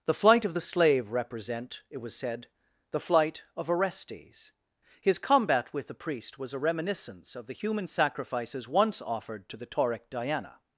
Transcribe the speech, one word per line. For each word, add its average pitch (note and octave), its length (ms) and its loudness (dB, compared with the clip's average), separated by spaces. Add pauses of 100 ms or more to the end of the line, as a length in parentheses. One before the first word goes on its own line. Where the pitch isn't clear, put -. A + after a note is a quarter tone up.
The D#3 100 2
flight A#3 300 6
of E3+ 100 -4
the E3+ 60 0
slave C#3 500 4
represent, A#2 800 -6
it D3 60 -10
was A#2 180 -4
said, A#2+ 320 -4 (440)
the D3+ 100 -2
flight D#3 420 2 (140)
of D3+ 120 -6
Orestes; E3+ 840 -4 (480)
his F#3+ 180 4
combat E3+ 540 2
with C#3+ 140 -6
the C3 60 -12
priest - 460 -8
was C3 140 -6
a C#3 60 -6
reminiscence D#3+ 760 -2
of A#2 120 -12
the C3 60 -10
human G#3 320 -4
sacrifices C3 840 -2
once G3+ 340 2
offered G#2+ 480 -8
to - 80 -10
the A#2 80 -10
Tauric A#2+ 440 -2
Diana. B2+ 500 -6 (180)